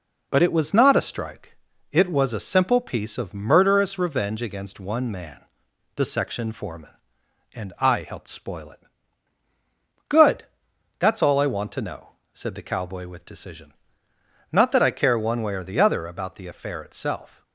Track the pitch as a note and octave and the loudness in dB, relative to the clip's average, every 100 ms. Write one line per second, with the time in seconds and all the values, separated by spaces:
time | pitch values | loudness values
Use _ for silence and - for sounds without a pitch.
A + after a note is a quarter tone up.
0 | _ _ _ C#3 E3 D#3+ D3+ G3+ C#4 G#3 | _ _ _ 2 4 2 2 6 6 4
1 | - - D#2+ - - - _ _ _ D3+ | 0 -8 -8 -12 -20 -20 _ _ _ 2
2 | F#3 D3 C3+ A2 - F#3 F#3 B3 B3 A#2 | 2 2 0 0 2 2 4 0 2 -4
3 | G#2 - G2 G2 G#2 D#3+ G3 G3+ G3 - | -4 -6 -6 -6 2 4 4 2 0 -2
4 | F3 C#3 G2+ A2 A#2 G2 G2 - F#2+ A#2 | -2 0 -2 -4 -6 -6 -8 -8 -4 -4
5 | B2+ F#2+ E2 - _ _ _ _ _ - | -2 -6 -8 -14 _ _ _ _ _ -4
6 | C#3 - G2 - A2+ G#2+ F#2+ E2 D2 _ | -2 0 -4 -4 -6 -6 -8 -10 -14 _
7 | _ _ _ _ _ A#2+ G2+ - C3 A2+ | _ _ _ _ _ -12 -12 0 0 0
8 | D#2+ F2+ - - - E2+ D2+ - _ _ | -4 -12 -12 -12 -8 -8 -10 -18 _ _
9 | _ _ _ _ _ _ _ _ _ _ | _ _ _ _ _ _ _ _ _ _
10 | _ D#4 D4 - - _ _ _ _ _ | _ 6 6 6 -10 _ _ _ _ _
11 | F#3 - D3 C#3 C#3+ G2+ G#2 - G2 D2 | 0 2 2 4 2 0 -4 -4 -6 -8
12 | - _ _ - A#2 G2 - G2+ F2+ F#2 | -14 _ _ -10 -8 -8 -4 -4 -4 -8
13 | F2+ F2 - F2+ F#2+ D#2+ D2 _ _ _ | -10 -12 -14 -14 -12 -14 -18 _ _ _
14 | _ _ _ _ _ E3+ A#3+ C4+ C#3 - | _ _ _ _ _ 2 4 4 2 2
15 | C3+ A#2 A2 A#2+ G#2+ G2 F2+ G#2+ G3+ A2 | 2 2 0 0 -2 -4 -4 2 2 2
16 | E2 F2 F#2+ - F2+ - G#2+ E2+ - - | -4 -8 -8 -8 -14 -10 -8 -8 -10 -6
17 | D3 A2+ - _ _ | -6 -6 -10 _ _